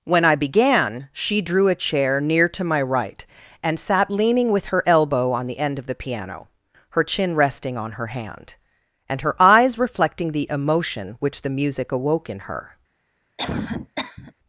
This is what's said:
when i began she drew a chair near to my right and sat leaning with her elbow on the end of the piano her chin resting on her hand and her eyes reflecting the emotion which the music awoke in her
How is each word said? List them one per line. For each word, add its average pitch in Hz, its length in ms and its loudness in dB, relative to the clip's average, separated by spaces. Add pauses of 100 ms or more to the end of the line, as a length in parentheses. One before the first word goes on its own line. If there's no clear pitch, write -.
when 170 220 2
i 156 100 6
began 143 760 0
she - 280 -2
drew 185 260 2
a 185 80 2
chair 139 440 0
near 160 300 2
to - 140 -4
my 156 180 0
right 127 440 -4 (360)
and 160 180 -2
sat 196 320 0
leaning 233 400 2
with 202 160 0
her 185 200 0
elbow 143 460 4
on 123 140 -2
the 123 120 -8
end 143 200 -2
of 127 80 -10
the 127 80 -6
piano 98 540 -8 (420)
her 165 140 0
chin 180 320 -2
resting 139 400 0
on 110 160 -8
her 113 160 -8
hand 113 480 -12 (520)
and 135 140 -4
her 151 180 -2
eyes 226 380 8
reflecting 170 540 0
the 147 180 -2
emotion 143 680 -2
which 139 220 -4
the 139 80 -4
music 135 420 -2
awoke 143 380 -2
in 98 100 -10
her - 380 -12 (1700)